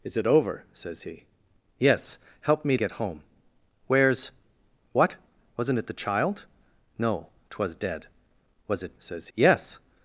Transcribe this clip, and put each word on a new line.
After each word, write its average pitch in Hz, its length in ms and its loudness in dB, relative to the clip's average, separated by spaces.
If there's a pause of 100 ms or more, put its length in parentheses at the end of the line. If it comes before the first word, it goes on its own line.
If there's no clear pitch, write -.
"Is 101 140 -6
it 107 80 0
over?" 117 480 2
says 85 300 -12
he. - 220 -12 (540)
"Yes. - 380 2 (240)
Help 151 240 0
me 139 120 2
get 110 180 -2
home." 85 300 -6 (640)
"Where's...?" 131 440 2 (640)
"What?" 156 220 2 (420)
"Wasn't 120 220 0
it - 80 -6
the 107 60 -8
child?" 123 520 -2 (520)
"No. 107 320 -2 (200)
Twas 90 260 -4
dead." 85 320 -6 (600)
"Was 98 160 -2
it 90 160 -12
says?" - 380 -12
"Yes." - 420 2 (260)